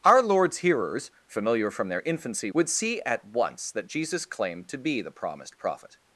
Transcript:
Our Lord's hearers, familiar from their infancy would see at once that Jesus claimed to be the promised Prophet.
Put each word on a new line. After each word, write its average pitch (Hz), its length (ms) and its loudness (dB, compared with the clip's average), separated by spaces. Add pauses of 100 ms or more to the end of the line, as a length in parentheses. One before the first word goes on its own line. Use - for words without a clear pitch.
Our 247 200 10
Lord's 190 340 4
hearers, 113 560 0 (160)
familiar 110 420 0
from 98 200 -4
their 90 120 -2
infancy 127 520 -4
would 165 120 4
see 220 360 -4
at 117 240 -4
once 104 460 -2
that 98 160 -6
Jesus 160 360 -4
claimed 90 440 -6
to 139 100 -8
be 131 240 -2
the 80 80 -10
promised 76 480 -10
Prophet. - 400 -8 (160)